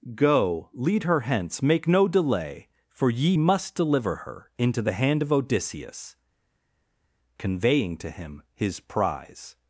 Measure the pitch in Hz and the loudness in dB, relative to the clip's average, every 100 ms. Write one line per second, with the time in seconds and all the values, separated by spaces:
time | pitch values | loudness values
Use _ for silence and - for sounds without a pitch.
0 | 127 110 147 143 95 82 - - 135 208 | -14 0 4 4 2 -2 -6 -4 0 0
1 | 170 160 120 120 87 - 139 160 165 180 | 2 0 2 -2 -2 0 2 2 4 4
2 | 196 185 151 98 78 - - _ _ _ | 4 2 2 0 -2 -12 -18 _ _ _
3 | 131 117 156 180 160 190 - - 160 139 | 0 2 2 4 4 2 -2 -4 0 0
4 | 107 80 - 53 - - 120 120 104 95 | 0 -6 -10 -16 -18 -2 0 0 -2 0
5 | 131 151 147 143 127 107 - 76 64 - | 0 0 0 0 0 -2 -2 -10 -14 -16
6 | - _ _ _ _ _ _ _ _ _ | -18 _ _ _ _ _ _ _ _ _
7 | _ _ _ - 98 92 113 147 95 82 | _ _ _ -8 -4 0 2 2 0 -6
8 | 82 82 80 73 _ _ 104 - _ - | -10 -10 -12 -14 _ _ -4 -4 _ 0
9 | 95 71 71 - - _ | 0 -2 -12 -20 -20 _